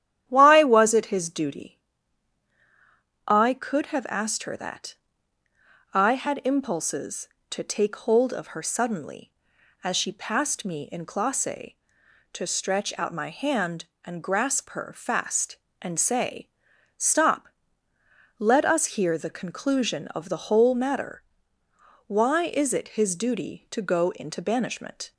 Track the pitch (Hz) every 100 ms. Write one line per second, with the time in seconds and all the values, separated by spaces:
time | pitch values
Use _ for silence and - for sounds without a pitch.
0 | _ _ _ 254 285 311 294 220 220 226
1 | - 196 170 - 147 - - _ _ _
2 | _ _ _ _ _ _ _ _ _ _
3 | _ _ - 208 233 262 - 277 - 294
4 | 214 196 214 - - - - - - -
5 | _ _ _ _ _ _ _ _ _ 196
6 | 202 262 285 277 247 277 262 165 - 147
7 | 135 - - _ _ - - - 208 -
8 | - 226 254 - - 160 - - 240 190
9 | 113 - - _ _ _ _ _ 185 185
10 | 202 - - 220 294 - 196 156 - 175
11 | 160 196 240 262 - - - _ _ _
12 | _ _ _ - 180 - - 196 208 -
13 | 170 160 147 165 285 254 175 165 - _
14 | - 175 151 196 226 - - - - -
15 | - 220 - - - - _ _ 185 165
16 | - 247 196 - - _ _ _ _ _
17 | - - 311 - _ _ _ _ _ _
18 | _ _ _ _ 214 269 - 320 - -
19 | 180 165 160 - 180 - 277 269 214 147
20 | - 165 160 - - 214 240 247 262 277
21 | - - _ _ _ _ _ _ _ _
22 | _ 202 240 320 349 - 285 202 - -
23 | 208 175 233 208 147 - _ - 185 175
24 | 180 - 147 - 180 240 214 - - -
25 | -